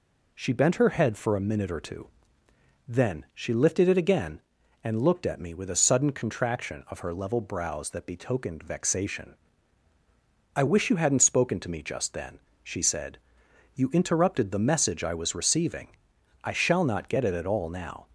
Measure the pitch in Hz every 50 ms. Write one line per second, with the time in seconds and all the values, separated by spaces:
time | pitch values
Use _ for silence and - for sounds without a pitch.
0 | _ _ _ _ _ _ _ - - - 120 - 139 165 185 - 240 226 - -
1 | 160 120 104 - - 117 104 98 98 104 110 104 98 90 85 76 - - - -
2 | - - _ _ _ _ _ _ _ _ _ _ _ _ _ _ _ - 117 131
3 | 127 104 85 76 - _ _ - - - 117 113 135 165 - - 180 180 185 185
4 | 165 175 196 147 90 78 76 - _ _ _ _ _ _ _ _ _ 117 110 110
5 | 123 170 175 - - 87 76 - 87 85 82 87 95 92 90 87 - - 123 127
6 | 143 147 135 - - 110 - - 127 117 120 - - - 80 69 - - - -
7 | - 87 85 90 95 98 117 120 113 - 101 87 87 82 76 76 71 - - 87
8 | - - 90 - - - 123 127 - 95 82 - - - 80 - - - - 95
9 | 98 104 - - - - - _ _ _ _ _ _ _ _ _ _ _ _ _
10 | _ _ _ _ _ _ _ _ _ _ _ 147 139 131 185 214 - - 226 165
11 | 165 143 139 123 - - - 131 123 - 110 92 - 90 85 78 71 - - -
12 | - - - - 69 64 - - _ _ _ _ _ - - 95 87 - - 78
13 | 71 67 65 - _ _ _ _ _ _ _ _ _ _ _ 131 131 131 151 170
14 | 175 - 175 160 175 185 - - 110 98 104 98 107 131 165 151 - 107 87 78
15 | 85 85 85 82 82 - - 87 - - - 156 175 151 - 69 - _ _ _
16 | _ _ _ _ _ _ _ _ - 110 101 - - - 165 185 180 131 104 90
17 | - _ - 131 - 98 87 85 82 92 107 107 82 82 87 90 85 80 - -
18 | - _